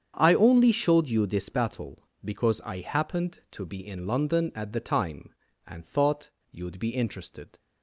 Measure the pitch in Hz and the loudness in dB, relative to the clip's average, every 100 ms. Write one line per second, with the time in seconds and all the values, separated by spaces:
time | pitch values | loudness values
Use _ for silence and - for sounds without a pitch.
0 | _ - 160 175 226 247 240 - - 165 | _ 2 4 6 6 6 6 4 4 4
1 | 147 113 101 98 - 131 117 - 73 69 | 4 0 2 0 -2 -2 -2 -4 -12 -14
2 | _ _ 107 101 117 107 - 92 - 147 | _ _ -10 0 0 0 -4 -10 -4 -4
3 | 156 175 175 - _ - 87 95 95 92 | -2 -4 -6 -8 _ -12 -10 -8 -8 -8
4 | 90 123 147 165 165 110 107 113 - 139 | -2 -2 0 0 -2 -6 -6 -6 -2 -2
5 | 87 71 - _ _ _ - 90 - - | -2 -8 -18 _ _ _ -14 -14 -6 0
6 | 143 147 - _ _ 82 90 92 113 127 | 0 0 -10 _ _ -10 -10 -6 -4 -2
7 | 117 98 - - 76 _ _ _ | -4 -6 -12 -14 -16 _ _ _